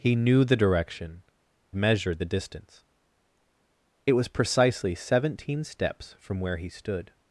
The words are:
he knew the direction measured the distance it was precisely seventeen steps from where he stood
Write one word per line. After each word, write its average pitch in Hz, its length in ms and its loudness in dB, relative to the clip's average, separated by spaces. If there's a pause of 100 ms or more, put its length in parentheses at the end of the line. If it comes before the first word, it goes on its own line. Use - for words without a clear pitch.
he 120 140 2
knew 123 300 6
the 127 100 4
direction 87 640 0 (540)
measured 98 460 0
the 87 140 -4
distance - 520 -8 (1200)
it 139 60 4
was 120 160 2
precisely 120 680 0
seventeen 143 680 -4
steps - 560 -8
from 98 180 -8
where 90 180 -4
he 87 120 -8
stood - 440 -8 (180)